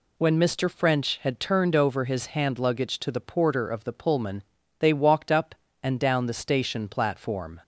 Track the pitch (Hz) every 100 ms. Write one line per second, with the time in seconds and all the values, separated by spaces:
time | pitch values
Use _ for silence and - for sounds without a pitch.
0 | _ _ 160 160 170 - 180 - 170 151
1 | 131 - 135 123 - 190 180 156 143 131
2 | 127 131 - 151 143 123 127 123 127 -
3 | - 123 - - 160 131 110 113 120 -
4 | 170 143 120 98 - _ _ _ 160 147
5 | 151 156 - 156 - - _ _ 131 127
6 | 135 127 123 113 - 139 123 117 104 -
7 | 110 92 - 98 80 85